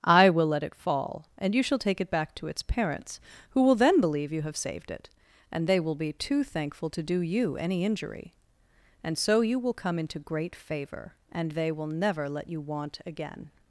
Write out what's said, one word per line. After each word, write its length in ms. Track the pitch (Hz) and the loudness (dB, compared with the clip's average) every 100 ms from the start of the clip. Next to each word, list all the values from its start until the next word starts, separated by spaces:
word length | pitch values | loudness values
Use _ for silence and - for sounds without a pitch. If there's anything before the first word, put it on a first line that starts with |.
I 280 | - 175 190 | 8 8 10
will 160 | 165 160 | 6 2
let 160 | 147 | 0
it 100 | 147 | -4
fall, 520 | - - 139 - - - - | -6 -2 -2 -2 -10 -14 -4
and 160 | 190 | 0
you 80 | 233 | 0
shall 160 | 254 269 | 0 0
take 240 | 202 190 | 0 -2
it 80 | 180 | -2
back 240 | 165 156 | -2 -4
to 120 | - 156 | -8 -8
its 160 | - | -8
parents, 560 | - - 190 143 - - - - - | -2 0 0 -4 -10 -18 -18 -20 -2
who 100 | 262 | 4
will 140 | 262 | 6
then 260 | 233 262 370 | 6 6 6
believe 320 | 170 147 147 | 4 0 -2
you 80 | 156 | -4
have 160 | 147 147 | -4 -6
saved 320 | - - - | -6 -8 -10
it, 200 | - - _ _ _ _ | -12 -14 _ _ _ _
and 160 | 165 165 | -2 2
they 120 | 185 | 2
will 160 | 160 | 2
be 180 | 151 156 | -2 -6
too 300 | - - 285 | -6 -2 -2
thankful 460 | 269 160 147 - 160 | -2 -4 -6 -6 -8
to 140 | - | -6
do 160 | 156 180 | -2 -2
you 360 | 170 208 220 139 | 0 0 0 -2
any 280 | 170 185 | -2 0
injury; 480 | 196 214 - - - _ _ _ _ _ _ _ | 0 -2 -6 -12 -16 _ _ _ _ _ _ _
and 120 | 160 | -6
so 260 | 160 - 220 | -2 2 2
you 180 | 226 254 | 2 0
will 140 | 247 | -2
come 260 | - 185 170 | -2 -2 -2
into 180 | 160 156 | -4 -8
great 380 | - 156 170 | -6 -4 -4
favor, 600 | - - 151 139 - - _ _ | -10 -8 -6 -6 -12 -14 _ _
and 200 | 170 165 | -4 -4
they 200 | 151 160 | -2 -2
will 160 | 156 151 | -2 -4
never 400 | 160 202 156 143 | -2 -2 0 -4
let 220 | 147 - | -6 -6
you 100 | 160 | -8
want 400 | 147 147 151 - | -6 -6 -6 -10
again." 460 | - 156 147 - 151 _ _ | -12 -10 -10 -10 -16 _ _